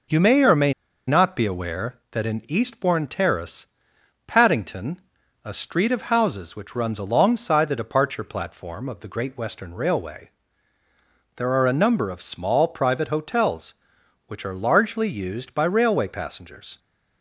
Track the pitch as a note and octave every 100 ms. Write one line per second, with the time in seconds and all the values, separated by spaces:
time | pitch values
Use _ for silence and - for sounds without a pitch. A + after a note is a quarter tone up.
0 | _ D#3 G3 C#4 C4+ D3+ C#3+ - _ _
1 | - D#3 F#3 E3 G#2+ F2+ F2 E2+ A2+ -
2 | _ A2+ A2 A2 - E3 B3 - F3+ E3
3 | C#3+ - F#3 F2+ E2+ - - _ _ _
4 | _ _ - A3+ A#3 C3+ - F#2+ A2+ F3+
5 | _ _ _ _ A2 - - E3 A3+ A#3+
6 | - A#3 G#3+ G#2 E2+ - G2 B2 A2+ G#2+
7 | G2 A#2+ G3+ A#3+ - D3+ D3+ B2 A2+ C3+
8 | C#3 - G#2+ G2 F2 - F2 E2+ C3 A2+
9 | F#2+ A2+ C3 B2+ A2+ - F2+ F#2 D3 D#3
10 | D#2+ - - _ _ _ _ _ _ _
11 | _ _ _ - B2 C3 C3 C#3 G#3+ A3
12 | G2+ F2 - - F#2 B2 E3 - B2+ B2+
13 | D#3 D#3 D#3 A#3 G3 D#2+ - _ _ _
14 | _ _ _ G#2+ G2 F#2 A2+ E3+ G#3+ -
15 | A3 A2 F#2 A2 - - D#3+ G#3 A#3 F3+
16 | G2 G#2 D2+ - F2 D#2 - - _ _
17 | _ _